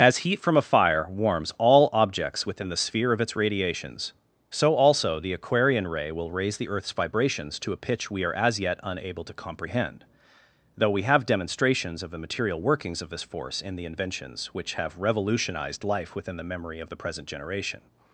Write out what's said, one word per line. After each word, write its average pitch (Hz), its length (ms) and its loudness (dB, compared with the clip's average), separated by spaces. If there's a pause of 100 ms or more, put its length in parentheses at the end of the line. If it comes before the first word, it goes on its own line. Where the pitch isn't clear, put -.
As 123 240 6
heat 185 140 0
from 165 180 4
a 139 60 6
fire 85 440 4
warms 92 520 0
all 135 340 8
objects 98 500 2
within 95 260 -6
the 85 140 -2
sphere 117 280 0
of 113 100 0
its 113 140 -2
radiations, 92 760 -2 (360)
so 156 240 4
also 123 460 4
the 92 140 -2
Aquarian 120 540 2
ray 78 220 -4
will 82 220 -4
raise 98 240 -2
the 110 140 -6
earth's 98 240 -4
vibrations 87 640 -2
to 104 140 -4
a - 40 -6
pitch - 320 -4
we 95 140 -2
are 90 100 0
as 104 280 2
yet 90 200 -2
unable 90 440 -8
to - 80 -14
comprehend, 85 720 -6 (720)
though 110 120 4
we 101 120 2
have 131 240 2
demonstrations 98 760 0
of 85 100 -10
the 80 120 -8
material 85 380 -2
workings 98 400 -2
of 78 80 -10
this 82 140 -8
force - 360 -8
in 95 160 -8
the 87 80 -8
inventions 82 680 -8
which - 220 -8
have 82 220 -4
revolutionized 98 880 0
life 101 320 -2
within 92 220 -6
the 85 120 -8
memory 85 300 -8
of 80 80 -8
the - 140 -12
present 80 260 -6
generation. 82 540 -6 (320)